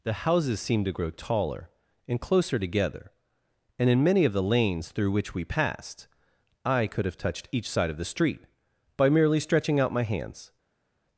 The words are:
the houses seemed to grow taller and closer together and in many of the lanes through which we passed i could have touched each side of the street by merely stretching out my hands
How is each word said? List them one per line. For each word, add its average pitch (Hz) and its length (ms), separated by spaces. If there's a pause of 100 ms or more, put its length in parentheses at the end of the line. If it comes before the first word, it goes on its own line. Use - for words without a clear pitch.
the 113 100
houses 151 460
seemed 107 260
to 95 60
grow 82 200
taller 87 580 (380)
and 120 120
closer 180 380
together 95 540 (680)
and 123 120
in 123 140
many 180 220
of 107 80
the 98 100
lanes 98 460
through 101 220
which 101 240
we 87 100
passed - 640 (580)
i 127 220
could 98 200
have 90 120
touched - 340
each 120 180
side 87 200
of 76 80
the 85 80
street - 340 (560)
by 135 140
merely 156 300
stretching 147 400
out 131 140
my 120 100
hands 85 480 (680)